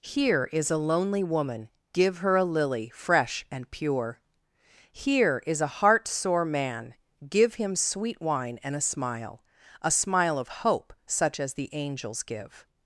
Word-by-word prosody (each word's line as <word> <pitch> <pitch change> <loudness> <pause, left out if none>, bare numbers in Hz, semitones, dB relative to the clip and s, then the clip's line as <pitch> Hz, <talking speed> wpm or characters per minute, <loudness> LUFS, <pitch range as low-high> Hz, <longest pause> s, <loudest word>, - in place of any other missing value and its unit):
Here 280 -4 +1
is 155 0 0
a 160 - +2
lonely 175 +6 +1
woman. 140 -10 -3 0.2
Give 185 0 +3
her 190 +1 +2
a 185 - +5
lily, 145 -10 -1
fresh - - +1
and 125 -2 -10
pure. 125 -6 -3 0.7
Here 275 -3 +2
is 160 0 -1
a 155 - +2
heart 210 +8 +5
sore 175 -3 +1
man. 130 -7 -4 0.3
Give 225 +6 +4
him 205 -5 -3
sweet 215 +5 0
wine 130 -8 -3
and 140 0 -5
a 145 - -5
smile, 120 -6 -3 0.4
a 160 - 0
smile 175 -3 +3
of 125 - -6
hope, - - -1
such - - 0
as 135 -2 -4
the 135 -1 -7
angels 140 -7 -6
give. 110 -4 -12
155 Hz, 160 wpm, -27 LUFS, 130-185 Hz, 0.7 s, a